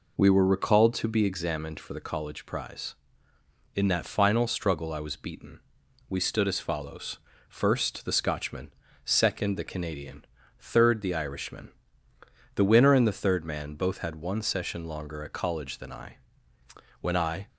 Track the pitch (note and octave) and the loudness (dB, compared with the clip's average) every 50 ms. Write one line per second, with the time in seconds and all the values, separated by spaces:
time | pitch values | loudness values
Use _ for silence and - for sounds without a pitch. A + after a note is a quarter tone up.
0 | _ _ _ - G2 G2 F#2+ G2 F#2+ F#2+ G2 - - - G#2+ G#2+ A2+ A#2 A#2 - | _ _ _ 4 6 6 8 6 6 4 4 2 4 4 6 6 6 6 4 0
1 | - A2+ A2 A2 G#2 G2 F#2 - F2 E2+ D#2+ D#2 D#2 D#2+ D#2 - - - D#2 D2+ | -4 0 2 2 2 2 0 -2 -2 -2 -2 -2 -4 -6 -8 -10 -10 -10 -10 -10
2 | - - - D#2 D#2 D2+ D2 - - - - D2 C2 - - - - - - _ | -6 -6 -6 -4 -4 -6 -10 -12 -10 -8 -8 -8 -8 -8 -12 -12 -12 -12 -12 _
3 | _ _ _ _ _ _ _ _ _ _ _ _ _ _ _ G2+ G2 G2 F2+ E2+ | _ _ _ _ _ _ _ _ _ _ _ _ _ _ _ 0 2 2 2 0
4 | D#2 - - - G2+ G2+ G#2+ A#2 A#2+ A#2 - - - G2+ F#2 D#2 E2 D#2+ D#2 D2+ | -2 -4 2 4 4 4 4 2 0 0 -4 0 0 0 0 0 -2 -4 -4 -4
5 | D2+ D2+ - - - D#2+ D#2+ - - D2+ C#2 - _ _ _ _ _ _ _ _ | -6 -8 -10 -8 -10 -10 -10 -10 -14 -16 -18 -18 _ _ _ _ _ _ _ _
6 | _ _ F#2+ F#2 - - - A2 G2+ G2 F2 - - - D#2+ D2 C#2+ D2+ - - | _ _ -4 -2 -2 0 0 2 0 2 0 -2 -2 -2 -4 -4 -4 -8 -12 -10
7 | - - - - _ _ _ _ _ _ - - - G2+ A#2+ C3 - - - - | -10 -10 -12 -12 _ _ _ _ _ _ -8 -2 0 0 2 0 -2 -6 -6 -8
8 | - - - - - F#2 D#2+ E2 - - - - D#2 - _ _ _ _ - _ | -6 -2 -2 0 0 -2 -2 -2 -6 -8 -8 -10 -12 -14 _ _ _ _ -20 _
9 | _ - - - A2+ G#2+ - - A2 G2+ G2 F2+ D#2+ - - G2 E2+ E2+ - C#2+ | _ -2 0 2 2 2 0 0 -2 -2 -2 -4 -6 -6 -6 -6 -6 -6 -6 -8
10 | C#2+ C2+ C#2 D2 - _ _ _ _ _ _ _ - - - A#2 A#2 A#2+ A#2 G#2+ | -10 -12 -14 -16 -20 _ _ _ _ _ _ _ -20 0 4 6 6 6 4 0
11 | G2+ F#2 F2 E2 D2+ C#2 C#2 - - - - G1+ - - _ _ _ _ _ _ | -2 -2 -2 -2 -2 -4 -6 -8 -10 -10 -10 -14 -14 -16 _ _ _ _ _ _
12 | _ _ _ _ - _ _ _ - _ _ - G2+ G2 A2 A#2 C3 C#3 C#3 C3 | _ _ _ _ -20 _ _ _ -20 _ _ 2 4 6 8 8 8 8 6 6
13 | A#2+ A2 G2 - - G2 F#2 F2 D#2+ D#2+ D2+ D2+ D2 D2 D2+ D2+ F#2 F#2 F#2 - | 4 2 0 0 0 0 0 0 -2 -4 -6 -6 -6 -8 -6 -2 -2 -2 -2 -2
14 | - E2+ D#2 D#2 D#2 F2 G2 A2 G#2+ - - F#2 F2 - - E2+ E2 E2 D#2 D2+ | -6 -6 -6 -6 -6 -4 -4 -2 -4 -2 -4 -4 -4 -4 -6 -6 -6 -6 -6 -6
15 | D2+ D2 D2+ D2+ D2+ D2 - - - F2+ E2+ D#2+ D2 C#2+ - - C2+ C2 C2 A#1 | -6 -8 -8 -8 -8 -8 -6 -4 -2 -2 -2 -2 -6 -8 -10 -12 -12 -12 -12 -12
16 | A#1 - - - _ _ _ _ _ _ _ _ _ _ - - _ _ _ _ | -14 -16 -18 -20 _ _ _ _ _ _ _ _ _ _ -20 -20 _ _ _ _
17 | - F2+ F2 F2+ E2+ D#2+ E2 E2+ G2+ - _ | -4 0 0 2 0 0 -2 -6 -8 -10 _